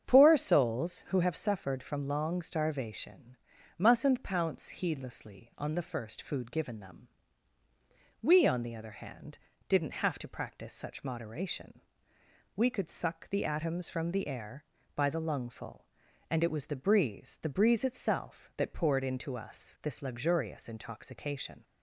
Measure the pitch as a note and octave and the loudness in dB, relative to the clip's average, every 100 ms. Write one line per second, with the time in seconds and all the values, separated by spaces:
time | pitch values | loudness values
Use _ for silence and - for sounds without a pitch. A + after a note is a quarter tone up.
0 | - C4 D4 D#4+ - D#3+ A#2+ A2+ E3+ - | 8 10 10 8 6 4 4 0 -2 -4
1 | - F#3+ F3 - - G3+ - C3 - C#3+ | 0 2 2 0 0 -2 -2 -6 -4 -4
2 | C#3 D3 D#3 F3+ - E3 D#3 C#3 A2+ G#2+ | -2 -2 0 -2 -2 -2 0 -2 -4 -6
3 | - G#2+ A#2+ B2+ _ _ - - G3+ B3 | -8 -12 -20 -20 _ _ -20 2 4 6
4 | C#4 B3+ - F#3+ E3 - - - F3+ C#3+ | 4 0 -2 -2 -2 -2 -8 -4 -4 -2
5 | C3 - G#2+ G2 A2+ - D3+ E3 - D3 | -6 -10 -14 -16 -18 -6 -2 -2 -4 -6
6 | A2+ - - C#3 A#2 D#3 C#3+ A2+ F#2+ - | -6 -10 -4 -4 -2 -4 -4 -8 -12 -18
7 | B2 _ _ _ _ _ _ _ _ _ | -20 _ _ _ _ _ _ _ _ _
8 | _ _ A#3 F4+ A3+ B2 A#2+ A2+ A2 - | _ _ 6 6 6 2 -2 -8 -12 -10
9 | A2 E3+ C#3 - _ _ _ F#3+ D#3+ - | -12 -12 -14 -16 _ _ _ 0 0 -2
10 | G3 - - - B2+ - A#2 - - - | -2 -2 -10 -8 -10 -8 -10 -8 -8 -8
11 | C#3 A#2+ A2 A#2 F#3 - - - _ _ | -6 -6 -8 -6 -6 -6 -10 -18 _ _
12 | _ _ _ _ _ - B3 A3+ E3+ - | _ _ _ _ _ 0 2 2 0 2
13 | E3 - - - C#3 D3+ D#3+ E3+ - E3+ | 0 -4 -4 -2 0 -2 -2 -2 -2 -2
14 | E3 F#3+ - B2+ G#2+ C3+ _ _ _ - | -2 -2 -2 -6 -8 -12 _ _ _ -2
15 | C#3+ D#3+ D#3+ C#3+ A#2+ - A2 - _ _ | 0 0 -2 -2 -4 -8 -12 -12 _ _
16 | _ _ _ E3 E3 D3+ - C3+ F#3 G#3+ | _ _ _ 0 2 0 -4 -2 4 4
17 | C3 G2 - - D3+ C3+ A3+ A#3 C4 - | 4 -2 -10 -6 -4 2 4 4 0 -2
18 | - D#3 A2 - - - - - D#3+ C3+ | 0 0 -4 -16 -16 -4 -4 0 2 2
19 | C3 C3 - B2 G#2 - - - D3+ - | 0 -4 -4 -6 -6 -6 -6 -4 -6 -4
20 | C3+ A#2+ C#3+ F3 G#2+ C#2+ - A2+ - A2+ | -4 -2 0 2 0 -6 -8 -6 -8 -8
21 | - A#2+ D3 C#3+ - - _ _ | -10 -8 -6 -6 -8 -10 _ _